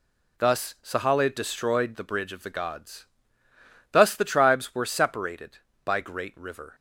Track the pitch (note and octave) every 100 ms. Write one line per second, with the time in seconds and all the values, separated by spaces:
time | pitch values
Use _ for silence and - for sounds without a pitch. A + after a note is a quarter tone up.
0 | _ _ _ _ A#2+ B2 - - - A#2+
1 | C3 C#3+ C#3 B2 G#2+ - A#2+ A#2+ A#2+ A2
2 | G2 G2+ F#2+ F#2+ G2 F2+ E2+ D2+ D2+ -
3 | _ _ _ _ _ _ - - _ D#3+
4 | G#3 - G3+ D3 C3+ C3 - B2+ A#2+ -
5 | D3+ A2+ F2+ E2+ - - _ _ - G2+
6 | F#2+ F2+ F#2+ - F2+ E2 D2+ _